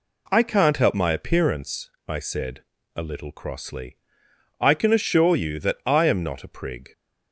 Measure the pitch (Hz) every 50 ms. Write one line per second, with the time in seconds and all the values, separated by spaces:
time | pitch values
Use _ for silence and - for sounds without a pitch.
0 | _ _ _ _ _ _ 180 226 240 - - 208 175 151 147 - 131 101 - 98
1 | 90 85 80 78 - - - 175 170 135 82 71 69 - - - - _ _ _
2 | _ - 78 73 - - - 76 69 64 64 - _ _ _ _ _ _ _ -
3 | 82 78 76 69 73 76 - - - 78 67 - - - - 67 64 62 _ _
4 | _ _ _ _ _ _ _ _ _ _ _ _ 120 135 - 233 - 214 220 214
5 | - - - 160 160 180 175 123 82 76 76 78 80 98 - _ _ 120 139 156
6 | 170 156 113 92 85 78 67 - - - - - 78 69 64 60 64 - _ _
7 | _ _ _ _ _ _